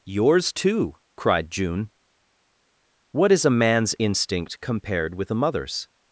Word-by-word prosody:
"Yours 110 - +3
too," 195 +2 0 0.2
cried 80 -1 0
June. 95 +3 -4 1.2
"What 200 - +3
is 190 -5 +6
a 150 - +6
man's 115 -3 +3
instinct 95 -5 -1
compared 95 -8 -4
with 95 +2 -7
a 110 - -1
mother's?" 115 - -2
105 Hz, 130 wpm, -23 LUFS, 95-120 Hz, 1.2 s, is